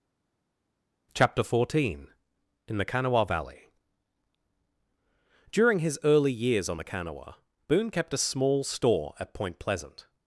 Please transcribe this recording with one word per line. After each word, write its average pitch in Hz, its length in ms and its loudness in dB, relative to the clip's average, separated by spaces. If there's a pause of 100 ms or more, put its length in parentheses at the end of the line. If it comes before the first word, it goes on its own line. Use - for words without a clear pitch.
(1120)
CHAPTER 120 320 2
fourteen 117 640 -2 (600)
IN 107 100 -4
THE 98 80 -2
KANAWHA 127 400 0
VALLEY 80 460 -6 (1800)
During 214 280 4
his 151 220 -2
early 147 300 4
years 110 380 0
on 82 100 -4
the - 60 -8
Kanawha, 80 520 -8 (320)
Boone 208 220 2
kept - 240 -4
a 131 40 -4
small 135 460 0
store 82 540 0
at - 160 -10
Point 95 240 -6
Pleasant. 80 500 -6 (200)